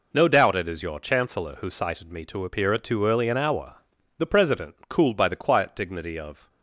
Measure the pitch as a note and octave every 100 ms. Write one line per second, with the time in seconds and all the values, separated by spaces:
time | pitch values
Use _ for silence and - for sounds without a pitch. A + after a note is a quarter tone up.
0 | _ C#3 E3 C#3 A#2+ F#2 E2+ D#2+ E2+ D2+
1 | - C3 B2+ - D#2+ C#2+ F#2+ - F2 E2
2 | E2 E2+ D#2+ G2+ F2+ - G2 A2+ - A2+
3 | G#2 A#2 A#2 B2 D3+ A2 C2 - _ _
4 | _ _ D#3+ G3+ F3 A#2+ D2+ _ - -
5 | D3 G#2 F#2 E2 - A#2+ F#2+ - F#2 F2+
6 | E2 E2 D2+ D2 _ _